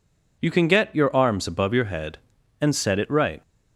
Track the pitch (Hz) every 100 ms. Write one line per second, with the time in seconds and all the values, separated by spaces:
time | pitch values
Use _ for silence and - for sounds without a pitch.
0 | _ _ _ _ 165 185 165 196 208 151
1 | 143 131 127 101 - 87 98 123 110 85
2 | 78 - _ _ _ _ 147 135 107 98
3 | - 147 123 78 _ _ _